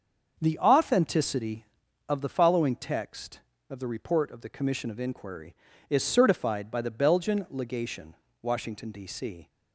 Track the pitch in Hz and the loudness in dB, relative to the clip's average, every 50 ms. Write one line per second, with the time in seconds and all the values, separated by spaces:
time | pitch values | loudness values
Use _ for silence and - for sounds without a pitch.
0 | _ _ _ _ _ _ _ _ 156 160 156 - 165 202 254 311 320 - 254 190 | _ _ _ _ _ _ _ _ 0 0 2 4 4 6 6 6 6 4 2 2
1 | 165 - - 165 143 - - 127 113 110 110 110 - _ _ _ _ _ _ _ | 2 2 2 0 0 0 -2 -4 -4 -4 -6 -8 -12 _ _ _ _ _ _ _
2 | _ - 147 139 139 135 - - 170 165 180 175 156 135 120 - - - 151 117 | _ -4 -4 -2 -2 -4 2 4 6 6 6 6 4 2 0 -2 -4 -4 -4 -4
3 | 104 _ - - - - - - _ _ _ _ _ _ 139 127 131 120 117 113 | -4 _ -12 -16 -16 -16 -18 -20 _ _ _ _ _ _ -10 -8 -6 -6 -6 -8
4 | _ - 175 160 147 - - 120 120 113 - - 139 135 135 - - 117 104 110 | _ 0 0 0 0 0 -6 -14 -14 -14 -6 -2 -2 -2 -2 -2 -6 -8 -6 -4
5 | 127 127 123 - - 98 92 82 78 87 - _ _ _ - - _ _ 151 135 | -6 -6 -6 -8 -10 -12 -10 -10 -12 -16 -20 _ _ _ -20 -20 _ _ 0 0
6 | - - - 247 254 226 180 - - 117 107 104 104 107 120 120 117 117 110 110 | 0 4 6 6 6 6 4 2 0 -2 -2 -2 -6 -4 -4 -4 -4 -4 -2 2
7 | 139 147 170 180 165 214 208 208 190 - 139 131 127 117 127 120 117 113 - - | 2 4 4 2 2 0 -2 -2 -4 -4 -6 -6 -6 -4 -4 -6 -4 -6 -8 -12
8 | 78 80 82 _ _ _ _ _ - 120 120 117 - 120 107 - - 110 104 104 | -14 -16 -20 _ _ _ _ _ -4 -2 -2 -2 -4 -8 -10 -8 -10 -10 -10 -10
9 | 98 90 - - 135 113 92 85 78 _ _ _ _ _ | -12 -12 -10 -8 -8 -8 -8 -10 -18 _ _ _ _ _